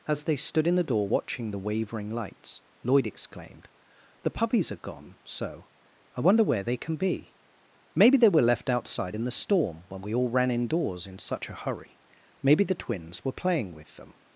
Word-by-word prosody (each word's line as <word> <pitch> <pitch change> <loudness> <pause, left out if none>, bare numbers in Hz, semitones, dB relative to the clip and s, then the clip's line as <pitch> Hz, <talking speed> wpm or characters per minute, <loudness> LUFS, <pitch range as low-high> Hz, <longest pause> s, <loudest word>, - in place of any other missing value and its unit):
As 150 -1 +1
they 155 0 +1
stood 155 +3 +1
in 175 +1 +3
the 180 - +3
door 110 -10 0
watching 110 +2 -2
the 100 - -5
wavering 105 +1 -4
lights, 115 -2 -7 0.2
Lloyd 135 +1 +4
exclaimed, 110 - -8 0.6
"The - - 0
puppies - - 0
are - - -9
gone, - - -12
so. - - -6 0.5
I - - -4
wonder 205 - +6
where 115 - 0
they 120 +3 -1
can 160 +6 -4
be. 190 +3 -3 0.6
Maybe 270 +3 +8
they 235 -4 +7
were 155 -10 +4
left 120 +2 0
outside 115 -5 0
in 115 +2 -3
the 125 - -2
storm 120 - +1
when 95 0 -10
we 105 +3 -5
all 125 0 +2
ran 125 +1 +2
indoors 120 - -1
in 95 0 -13
such - - -1
a - - -10
hurry. - - -7 0.4
Maybe 145 +8 +6
the 190 -1 0
twins 90 - -6
were 135 - -4
playing 160 - 0
with 75 -1 -18
them." - - -19
120 Hz, 195 wpm, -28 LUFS, 105-155 Hz, 0.6 s, Maybe